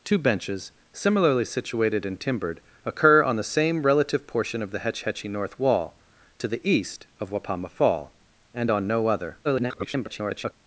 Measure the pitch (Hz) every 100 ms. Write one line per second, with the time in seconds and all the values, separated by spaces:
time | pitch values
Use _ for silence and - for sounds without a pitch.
0 | - 202 135 101 - 98 - _ _ -
1 | 202 208 165 127 113 - - 117 110 104
2 | 95 92 - 120 90 82 _ _ 120 -
3 | 156 151 135 110 104 151 160 165 139 143
4 | 143 143 - 117 107 113 101 98 113 -
5 | - - 104 104 98 - 135 104 80 -
6 | _ _ _ _ 110 117 - 127 90 -
7 | - _ 95 101 - 90 90 - 131 82
8 | 69 _ _ _ _ 120 117 104 98 113
9 | 110 101 85 - 151 131 123 - 101 139
10 | 107 - 104 - - _